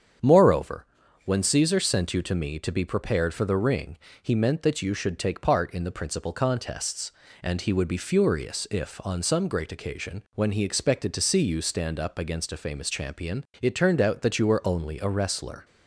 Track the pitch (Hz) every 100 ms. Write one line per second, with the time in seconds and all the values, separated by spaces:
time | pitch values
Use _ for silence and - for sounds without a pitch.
0 | _ _ 123 180 165 76 73 - _ _
1 | _ _ - 98 92 143 160 190 - 98
2 | 87 95 - 90 73 78 - 90 87 101
3 | - 90 82 - 98 95 120 104 69 90
4 | - - - 113 110 160 156 151 95 101
5 | 101 85 95 90 - 120 87 92 87 -
6 | 82 82 - - 131 123 - - - -
7 | - _ - - - 90 - 92 87 90
8 | - 190 190 80 64 - - 98 - -
9 | 98 90 - 165 190 90 80 - 87 -
10 | - 95 _ - 107 104 98 - - 127
11 | 101 - - 190 123 80 - - 82 78
12 | 80 - 80 82 - 80 82 71 65 -
13 | 67 - 85 110 - - 123 - 180 165
14 | 104 - 120 - 107 110 95 87 76 78
15 | 98 98 95 - 62 - - _